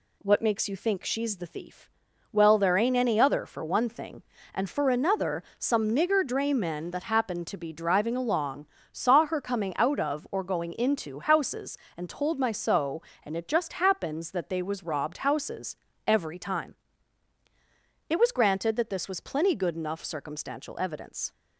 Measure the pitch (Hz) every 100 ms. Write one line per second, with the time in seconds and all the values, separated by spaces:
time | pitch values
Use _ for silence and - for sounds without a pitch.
0 | _ _ 196 202 220 202 - 196 226 196
1 | - - 226 185 175 - - - - _
2 | _ _ _ 208 208 214 190 180 247 247
3 | 247 214 269 170 101 - 156 190 240 -
4 | 98 - _ - - - 190 - 285 247
5 | 302 392 165 151 - _ - 226 214 233
6 | 339 392 285 254 285 277 170 151 165 180
7 | - 220 220 175 170 170 165 160 165 190
8 | 220 247 247 170 143 139 156 _ _ -
9 | - 277 302 311 - 233 196 - 254 285
10 | 151 151 185 190 180 175 170 - 254 285
11 | - 131 156 311 - - - - - -
12 | 175 - 294 269 254 208 - 180 143 151
13 | - - - 165 - 311 - - 381 381
14 | 165 156 165 185 - 185 180 196 170 147
15 | 147 - 277 294 - - 120 - _ _
16 | - 214 165 175 - 180 - - _ _
17 | _ _ _ _ _ _ _ _ _ _
18 | _ 339 480 - 208 190 226 220 226 190
19 | - 185 - 269 381 220 180 160 156 160
20 | - 151 143 147 - 120 - - 185 156
21 | 76 - - _ _